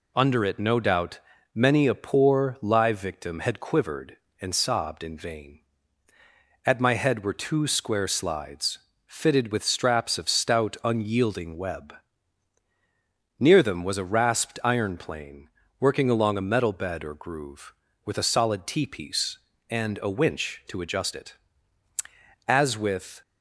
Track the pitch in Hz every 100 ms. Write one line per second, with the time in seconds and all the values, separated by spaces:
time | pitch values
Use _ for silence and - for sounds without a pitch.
0 | _ - 135 123 101 92 107 120 107 90
1 | 87 - _ _ _ 110 131 147 139 113
2 | - 139 135 135 135 123 104 113 113 101
3 | 95 - 87 82 123 107 - 160 82 71
4 | 67 - _ _ 95 90 - 113 78 76
5 | 82 80 87 78 71 71 _ _ _ _
6 | _ _ - _ _ _ - 123 123 113
7 | 131 113 98 95 - 156 147 - - 104
8 | 95 - 90 76 71 71 - - _ _
9 | _ - 165 139 117 104 - - 127 120
10 | - - 82 - - 117 107 - 117 117
11 | 104 117 117 95 82 80 92 73 73 -
12 | _ _ _ _ _ _ _ _ _ _
13 | _ _ _ _ 127 196 117 87 87 101
14 | 92 110 120 113 - - 120 120 104 85
15 | - 78 71 71 69 _ _ _ 135 139
16 | 131 113 107 101 95 120 117 92 95 82
17 | 78 76 - 80 71 71 - _ _ _
18 | - 104 - 127 113 104 - 156 143 -
19 | 71 - - - _ _ _ 117 110 104
20 | 104 98 156 - - - - 95 85 98
21 | 92 - - _ _ _ _ _ _ -
22 | - _ _ _ - 131 143 107 104 95
23 | - - _ _